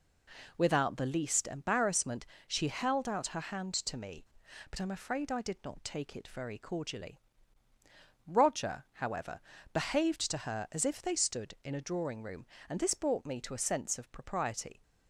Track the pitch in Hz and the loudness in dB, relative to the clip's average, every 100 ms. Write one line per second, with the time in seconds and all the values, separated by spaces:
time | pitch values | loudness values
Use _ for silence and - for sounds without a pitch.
0 | _ _ - - - - 170 147 135 - | _ _ -20 -18 -16 4 6 6 4 2
1 | 131 165 147 - - 139 156 226 220 175 | 0 2 2 0 0 -4 2 4 4 4
2 | 135 120 - - - - 147 - 254 269 | 0 -4 -6 -20 -4 0 0 2 2 2
3 | 254 196 - 165 - 196 185 185 - 131 | 2 -2 -2 -4 -4 -4 -2 -2 -2 -6
4 | 101 78 - - - - - - 190 190 | -8 -10 -14 -20 -20 -18 -10 -4 -4 -4
5 | - 262 294 254 226 190 143 - - 151 | -2 -2 0 -2 -2 -6 -8 -10 -6 -6
6 | 143 - - 127 123 104 - 170 151 117 | -6 -8 -10 -8 -6 -8 -4 -4 -4 -6
7 | 92 - _ _ _ _ _ _ - - | -10 -14 _ _ _ _ _ _ -20 -20
8 | - _ - 190 294 - 104 - - - | -20 _ 0 6 6 6 -4 -4 -12 -4
9 | 120 95 - - - - - 160 - 285 | -2 -2 -4 -10 -12 -20 -4 -2 2 4
10 | 330 320 - 147 - 110 107 156 262 294 | 4 2 -2 -2 -2 -4 -4 0 0 2
11 | 359 339 - 123 104 - 135 139 143 175 | -2 2 2 0 -6 -8 -4 -4 -2 0
12 | 160 113 110 90 - - - 170 370 - | 0 -2 -8 -10 -12 -20 -6 0 0 2
13 | 302 240 147 170 - 127 - 156 - - | 2 2 0 -6 -4 -2 0 0 0 -4
14 | 123 - - 185 131 110 - - _ _ | -4 -14 -4 -2 0 -2 -8 -14 _ _